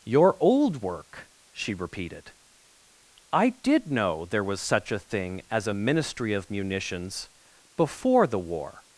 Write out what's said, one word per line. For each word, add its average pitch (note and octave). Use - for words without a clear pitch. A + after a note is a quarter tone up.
"Your D3+
old A3+
work," F2+
she -
repeated. E2+
"I G3
did B3+
know F2+
there G#2
was G2
such -
a G#2+
thing F#2
as A2
a G#2+
Ministry A2+
of G2
Munitions F#2+
before A#3
the A2+
war." E2